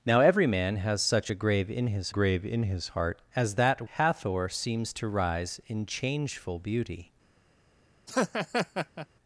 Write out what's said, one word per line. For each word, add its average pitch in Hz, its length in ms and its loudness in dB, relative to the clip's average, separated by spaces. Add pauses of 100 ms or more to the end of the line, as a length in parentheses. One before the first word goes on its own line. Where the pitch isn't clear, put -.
Now 120 180 6
every 180 260 6
man 95 300 2
has 101 260 0
such - 280 0
a 110 60 -2
grave 101 340 2
in 120 180 -2
his 101 240 -2
grave 98 360 2
in 117 180 -2
his 95 260 -2
heart 85 340 -4 (120)
as 107 220 0
that 123 380 2
Hathor 95 560 0
seems 113 460 -4
to 117 120 -6
rise 90 640 -2
in 107 180 -4
changeful 131 720 -4
beauty. 98 540 -6 (2250)